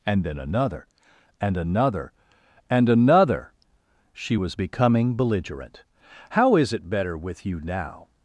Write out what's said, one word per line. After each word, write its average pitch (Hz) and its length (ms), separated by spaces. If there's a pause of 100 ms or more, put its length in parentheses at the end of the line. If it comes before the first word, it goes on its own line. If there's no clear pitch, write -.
And 101 180
then 73 160
another, 90 480 (520)
and 101 180
another, 90 540 (580)
and 123 200
another?" 123 640 (600)
She - 220
was 95 220
becoming 117 640
belligerent." 92 680 (460)
How 240 260
is 127 160
it 87 160
better 90 280
with 87 280
you 87 160
now 85 480 (140)